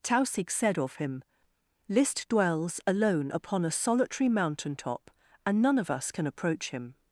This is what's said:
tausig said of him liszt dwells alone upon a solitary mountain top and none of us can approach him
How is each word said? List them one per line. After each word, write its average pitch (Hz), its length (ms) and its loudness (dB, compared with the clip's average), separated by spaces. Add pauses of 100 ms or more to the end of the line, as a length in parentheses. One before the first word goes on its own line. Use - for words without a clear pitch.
tausig 240 460 0
said 208 280 0
of 135 180 -2
him 135 280 -6 (640)
liszt 254 420 0
dwells 175 580 2
alone 190 440 2
upon 175 360 -2
a 160 60 0
solitary 247 580 0
mountain 156 460 0
top - 360 -8 (360)
and 208 160 2
none 269 160 4
of 202 120 -2
us 131 220 -2
can 156 160 -2
approach 165 420 -2
him 123 260 -10 (160)